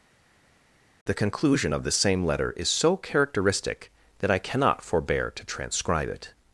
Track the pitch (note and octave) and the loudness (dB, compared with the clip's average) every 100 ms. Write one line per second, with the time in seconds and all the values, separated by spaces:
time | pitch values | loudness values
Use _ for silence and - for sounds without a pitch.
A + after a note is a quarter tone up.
0 | _ _ _ _ _ _ _ _ _ _ | _ _ _ _ _ _ _ _ _ _
1 | - - G#2 - D3+ C#3 E2 D2 C2 - | -4 0 0 2 2 4 2 0 -2 0
2 | G2+ F#2 F2 C#2+ B1+ - E2+ - D#3 F#3 | 2 2 2 0 -2 -2 -4 2 2 0
3 | - D3+ C#3 - G2 F#2+ - - - _ | 0 0 0 2 0 0 -4 -8 -12 _
4 | _ _ G2 F#2 - B2+ C3 - - E2+ | _ _ 0 0 0 0 2 0 0 -2
5 | C#2+ C#2 A#1 - - - B1 - - D#2+ | 0 -2 -2 -8 -10 -8 -6 -6 -2 -2
6 | B1+ - - _ _ | -2 -8 -14 _ _